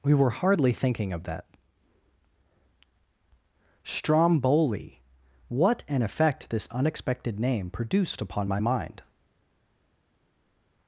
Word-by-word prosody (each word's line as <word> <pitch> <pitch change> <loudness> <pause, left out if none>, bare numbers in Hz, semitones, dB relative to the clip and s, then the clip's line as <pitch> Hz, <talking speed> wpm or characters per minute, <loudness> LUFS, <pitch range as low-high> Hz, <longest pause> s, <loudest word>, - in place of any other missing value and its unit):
We 145 +1 +5
were 135 -3 +4
hardly 145 - +3
thinking 115 -7 -2
of 85 - -7
that. - - -8 2.4
Stromboli! 155 - +2 0.5
What 180 - +2
an 135 -4 0
effect 150 +7 0
this 110 -2 0
unexpected 125 -4 -2
name 115 -8 -1
produced 120 - -1
upon 100 -1 -4
my 100 +1 -1
mind! 120 +4 -2
130 Hz, 95 wpm, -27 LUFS, 110-155 Hz, 2.4 s, We